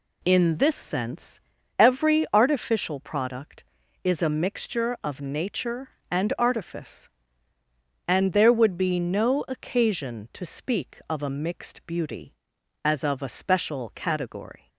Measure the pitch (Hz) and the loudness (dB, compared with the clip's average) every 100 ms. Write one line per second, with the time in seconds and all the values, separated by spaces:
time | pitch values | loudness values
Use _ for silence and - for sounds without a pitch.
0 | _ _ - 185 170 160 294 - - 139 | _ _ 4 6 6 4 2 2 -4 -4
1 | 117 147 - - _ _ _ - 226 254 | -4 -6 -12 -18 _ _ _ 4 4 6
2 | 311 311 311 202 254 285 - 220 - 143 | 2 2 2 4 4 0 -2 -2 -2 -6
3 | - 147 127 127 147 - _ _ _ _ | -4 -4 -4 -6 -12 -20 _ _ _ _
4 | 180 175 160 151 180 - - 240 233 247 | -2 2 2 2 0 -4 -6 -2 -2 -2
5 | 151 135 139 147 190 - 240 240 269 _ | -6 -4 -4 -4 -4 -4 -6 -6 -10 _
6 | _ 180 208 - 240 240 - - - - | _ 0 0 2 2 0 -6 -12 -12 -18
7 | - _ _ _ _ _ _ _ _ _ | -20 _ _ _ _ _ _ _ _ _
8 | - 185 190 202 220 226 220 175 185 180 | 0 2 4 6 6 6 2 2 0 0
9 | 175 190 233 277 - 254 - 247 226 190 | 0 0 0 0 -2 -10 -2 2 2 0
10 | 131 117 104 - 180 - - 226 - - | -6 -8 -12 -10 -10 -8 -2 -2 -4 -16
11 | - 151 143 139 160 175 - - - 170 | -8 -4 -2 -2 -4 -6 -12 -14 -6 -4
12 | 156 98 71 _ _ _ _ _ 151 151 | -4 -6 -10 _ _ _ _ _ -2 0
13 | 151 135 131 - - 185 - 143 117 - | 0 -2 -4 -6 0 0 0 -4 -6 -6
14 | 180 156 123 101 92 - _ | -4 -2 -4 -8 -12 -16 _